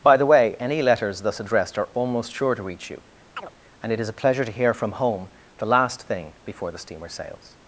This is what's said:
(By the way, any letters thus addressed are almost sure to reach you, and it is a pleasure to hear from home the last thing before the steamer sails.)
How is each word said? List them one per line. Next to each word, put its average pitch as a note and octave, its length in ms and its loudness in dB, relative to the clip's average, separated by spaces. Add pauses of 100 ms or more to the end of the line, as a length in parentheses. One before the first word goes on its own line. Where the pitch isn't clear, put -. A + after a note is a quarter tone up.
(By C#3 140 8
the C#3 80 4
way, C3+ 340 6
any C#3+ 220 -2
letters G#2+ 400 2
thus G2+ 180 -2
addressed G2+ 380 -2
are G2+ 160 -2
almost B2 400 -4
sure C3 220 0
to G#2+ 80 -10
reach F#2 260 -10
you, - 120 -14 (800)
and A2+ 100 -4
it A2 80 -2
is G#2+ 80 -4
a A2 60 -10
pleasure C3+ 300 2
to A2+ 80 -6
hear A#2+ 200 2
from A2 220 -4
home G2+ 380 -4 (260)
the A2+ 100 -6
last B2 360 0
thing F2 320 -8 (100)
before F2+ 260 -8
the E2 80 -16
steamer D#2+ 300 -16
sails.) - 480 -16 (100)